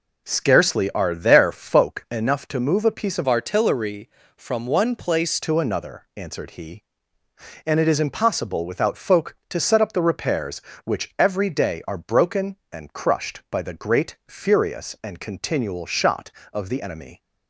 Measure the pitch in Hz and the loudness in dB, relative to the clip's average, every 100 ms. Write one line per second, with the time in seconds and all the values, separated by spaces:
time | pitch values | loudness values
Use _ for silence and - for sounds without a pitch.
0 | _ _ - - - 135 - 117 98 - | _ _ -8 -2 6 6 6 0 -2 0
1 | 92 85 95 147 92 - - 156 98 - | -2 0 6 6 6 -2 2 2 2 -4
2 | _ 117 113 143 - 127 127 196 214 220 | _ -4 0 -2 -4 -4 0 2 0 -2
3 | 202 175 139 117 - 208 226 135 107 104 | -6 -2 0 0 0 0 2 0 -4 -6
4 | 113 _ _ _ - 123 120 151 233 240 | -16 _ _ _ -6 -4 0 0 2 -2
5 | - 165 165 - - 160 143 92 78 - | 0 0 0 -4 -2 0 0 -2 -4 -16
6 | _ - 85 - 78 - 80 104 _ _ | _ -12 -10 -10 -12 -12 -12 -14 _ _
7 | _ _ _ _ - - - 156 160 147 | _ _ _ _ -20 -10 0 2 4 2
8 | 151 - 226 - 107 90 85 90 110 - | 0 0 0 0 -4 -4 -4 0 -2 -2
9 | - 175 165 - _ 175 - 220 220 185 | 4 4 4 -16 _ -4 2 2 4 2
10 | 170 165 135 87 73 - - - - 104 | 2 0 0 0 -2 -10 -16 -14 -4 -4
11 | - - 190 185 202 147 117 85 - 95 | -4 2 2 2 -2 2 0 0 -6 -8
12 | - 117 175 196 196 196 _ 82 76 - | 2 4 4 0 -4 -10 _ -14 -12 -4
13 | 170 - - - _ 98 87 85 104 120 | 0 0 -2 -14 _ -6 -4 -8 0 0
14 | 156 - _ - - 202 90 58 - - | 0 -10 _ -8 2 2 2 -4 -12 -12
15 | 104 90 - 95 - 156 107 90 82 - | -12 -10 -10 -8 -4 -2 -2 -4 -6 0
16 | 180 - - - - 107 95 135 95 80 | 2 0 -8 -20 -8 -8 -4 -6 -6 -10
17 | 65 - _ _ | -14 -18 _ _